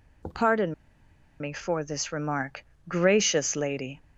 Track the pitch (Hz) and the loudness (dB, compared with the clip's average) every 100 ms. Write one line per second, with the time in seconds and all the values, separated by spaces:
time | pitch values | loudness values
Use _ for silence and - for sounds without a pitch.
0 | _ _ - - 226 220 180 156 _ _ | _ _ -14 0 2 2 0 -4 _ _
1 | _ _ _ _ 147 147 - 165 147 143 | _ _ _ _ -10 -6 -2 -2 -2 -6
2 | - 156 151 143 135 - - - - 175 | -4 -4 -2 -2 -4 -10 -20 -20 -6 2
3 | 180 208 - 156 135 147 143 139 131 139 | 6 6 4 2 0 -2 -2 -4 -8 -12
4 | - | -20